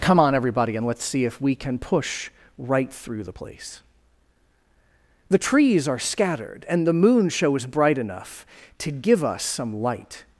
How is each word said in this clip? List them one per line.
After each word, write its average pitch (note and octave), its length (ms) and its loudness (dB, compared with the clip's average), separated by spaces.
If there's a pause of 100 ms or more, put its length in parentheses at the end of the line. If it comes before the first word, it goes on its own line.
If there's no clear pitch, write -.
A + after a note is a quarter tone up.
Come F3+ 180 6
on, D3 140 4
everybody, A#2+ 420 0
and A2 100 -4
let's A#2+ 200 -4
see C3 200 -2
if A#2 140 -4
we C3+ 140 0
can B2+ 240 -6
push - 560 -4 (260)
right C3 360 -2
through G#2+ 320 -10
the F#2 80 -12
place. - 500 -16 (1500)
The F#3 80 4
trees A#3+ 500 4
are C3 100 -2
scattered, - 720 -4
and E3+ 180 2
the E3+ 80 4
moon G3 360 6
shows C#3 360 0
bright D3 320 2
enough G2 480 -10 (340)
to D3+ 120 -6
give D#3+ 320 2
us G2+ 180 -2
some A#2 320 -6
light." G#2+ 520 -6 (140)